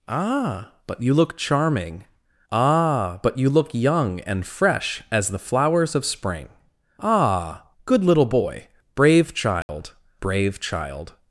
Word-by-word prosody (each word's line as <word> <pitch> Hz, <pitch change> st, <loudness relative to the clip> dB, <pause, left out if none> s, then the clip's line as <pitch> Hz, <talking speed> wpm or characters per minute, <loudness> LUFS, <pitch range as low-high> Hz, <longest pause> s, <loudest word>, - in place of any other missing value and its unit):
Ah, 210 Hz, -, -3 dB
but -, -, -9 dB
you 130 Hz, +3 st, +2 dB
look 165 Hz, +2 st, +2 dB
charming! 140 Hz, -, -1 dB, 0.5 s
Ah, 130 Hz, -, +2 dB
but -, -, 0 dB
you 130 Hz, +1 st, +2 dB
look 155 Hz, +1 st, +2 dB
young 120 Hz, -, 0 dB
and 95 Hz, -3 st, -5 dB
fresh -, -, -1 dB
as 105 Hz, -3 st, +1 dB
the 100 Hz, -1 st, -7 dB
flowers 155 Hz, -, +1 dB
of 140 Hz, -1 st, -1 dB
Spring! 90 Hz, -, -5 dB, 0.5 s
Ah, 85 Hz, -4 st, 0 dB, 0.2 s
good 255 Hz, -6 st, +3 dB
little 170 Hz, -5 st, +5 dB
boy! 115 Hz, -, -2 dB, 0.3 s
Brave 160 Hz, +3 st, +5 dB
child, 85 Hz, -9 st, -4 dB, 0.2 s
brave 100 Hz, 0 st, -2 dB
child! 70 Hz, -7 st, -7 dB
130 Hz, 135 wpm, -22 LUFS, 95-155 Hz, 0.5 s, little